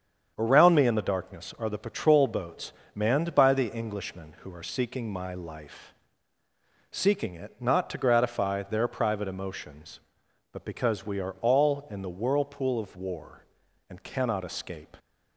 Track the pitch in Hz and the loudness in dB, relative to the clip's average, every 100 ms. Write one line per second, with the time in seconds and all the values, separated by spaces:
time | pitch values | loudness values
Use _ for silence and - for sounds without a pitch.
0 | _ _ _ - 113 135 175 165 127 110 | _ _ _ -6 4 8 8 8 4 2
1 | 98 95 - 87 - - 110 104 - - | 0 -2 -4 -14 -14 -6 -6 -4 -8 0
2 | 156 151 135 104 85 - - - - 104 | 4 6 4 0 -6 -12 -16 -16 -14 -2
3 | 107 139 170 147 135 135 120 117 113 101 | 2 2 2 4 6 4 0 -4 -6 -6
4 | - 90 80 - 95 87 85 - 120 127 | -8 -12 -16 -14 -14 -12 -8 -4 -4 -4
5 | 117 95 92 90 82 78 76 - - _ | -6 -4 -6 -8 -8 -10 -14 -18 -20 _
6 | _ _ _ _ _ _ _ _ _ - | _ _ _ _ _ _ _ _ _ 0
7 | 196 202 101 85 101 - 123 156 170 139 | 0 2 -4 -8 -14 -4 0 0 -2 -2
8 | 127 117 120 - 98 98 98 110 120 - | 4 4 2 0 -2 -2 -2 -2 -2 0
9 | 110 104 98 95 95 92 78 73 80 - | -2 0 -4 -6 -8 -8 -14 -16 -20 -20
10 | _ _ _ _ _ 98 - - 123 101 | _ _ _ _ _ -10 -10 0 0 0
11 | 104 101 95 - 117 135 151 143 - 101 | -4 -4 -4 -2 2 4 4 0 -6 -8
12 | 95 90 120 143 139 - 131 120 104 - | -8 -4 -2 0 -2 -4 -2 -2 -4 -8
13 | 92 85 71 - _ _ _ _ _ 90 | -6 -6 -10 -20 _ _ _ _ _ -16
14 | - - 123 101 87 - - 80 - - | -8 -2 0 -2 -4 -10 -10 -12 -14 -20
15 | _ _ _ | _ _ _